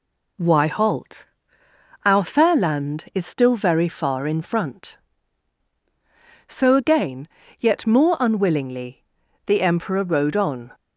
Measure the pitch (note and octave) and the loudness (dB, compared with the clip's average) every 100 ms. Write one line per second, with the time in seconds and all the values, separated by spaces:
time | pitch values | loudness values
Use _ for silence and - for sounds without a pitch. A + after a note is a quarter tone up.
0 | _ _ _ - E3+ D#3 D3 - G#3+ D3+ | _ _ _ -4 2 2 2 0 -2 -2
1 | - - - _ _ _ _ _ _ _ | -8 -20 -20 _ _ _ _ _ _ _
2 | G3+ G3 F#3 - E4 D#4+ E3+ D3 C#3+ D3+ | 0 0 0 2 4 4 0 -2 -4 -8
3 | - F#3 E3+ - B3 A#3 F#3+ E3 E3+ - | -6 -8 -8 0 2 2 0 0 0 -2
4 | D3 C3 C#3+ D#3+ D#3+ A3+ D#3 F#3 - - | -4 -2 -2 -4 -4 -4 -4 -8 -20 -20
5 | _ _ _ _ _ _ _ _ _ _ | _ _ _ _ _ _ _ _ _ _
6 | _ _ _ _ _ - B3+ C4+ B3+ D#4 | _ _ _ _ _ 0 2 4 2 0
7 | D#3+ B2+ C#3+ _ _ _ A3+ - A3+ A#3 | 0 -8 -14 _ _ _ -2 0 2 4
8 | D#4+ F4+ A#3+ G#3+ F#3+ D3+ C3 B2+ B2 - | 4 2 0 0 0 0 -4 -10 -10 -14
9 | _ _ _ _ - G3+ F3+ E3+ - F#3+ | _ _ _ _ -2 0 2 0 -2 -4
10 | F#3 D#3 D3 G3+ F#3 B2+ A#2 - _ | 0 0 0 0 -2 -4 -12 -20 _